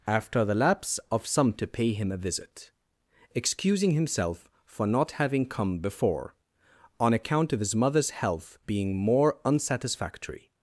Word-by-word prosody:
After 110 +2 +1
the 105 -1 0
lapse 185 - +2
of 115 0 -1
some 135 -8 +3
to - - -5
pay 115 0 -1
him 105 -2 -3
a 95 - -4
visit, 90 -3 -6 0.6
excusing 195 0 +2
himself 140 - -1
for 105 - -4
not 125 +9 +2
having 135 -3 0
come 95 -7 -3
before, 100 +4 -2 0.6
on 115 0 +4
account 150 +7 +1
of - - 0
his 105 +1 0
mother's 140 +5 +3
health 85 -2 -4
being 100 -2 -2
more 125 +9 +3
unsatisfactory. 130 -3 -2
115 Hz, 145 wpm, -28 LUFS, 105-145 Hz, 0.6 s, on